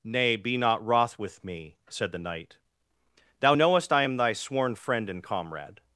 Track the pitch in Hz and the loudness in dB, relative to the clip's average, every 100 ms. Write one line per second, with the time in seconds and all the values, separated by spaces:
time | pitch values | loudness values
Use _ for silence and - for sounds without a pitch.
0 | 113 123 123 113 117 123 120 110 110 120 | -4 0 2 0 -2 0 2 0 2 2
1 | 120 - 101 - 95 85 78 _ _ - | 2 -2 -10 -10 -12 -10 -12 _ _ -6
2 | 101 87 85 85 85 - _ _ _ _ | -6 -4 -8 -8 -12 -20 _ _ _ _
3 | _ _ _ _ 135 147 165 180 - 143 | _ _ _ _ 4 6 4 4 2 2
4 | 135 127 117 107 - 135 127 113 - 117 | 2 2 0 0 -4 0 0 -2 -2 -2
5 | 104 90 - 98 82 78 71 101 _ | -2 -8 -4 -4 -4 -10 -14 -20 _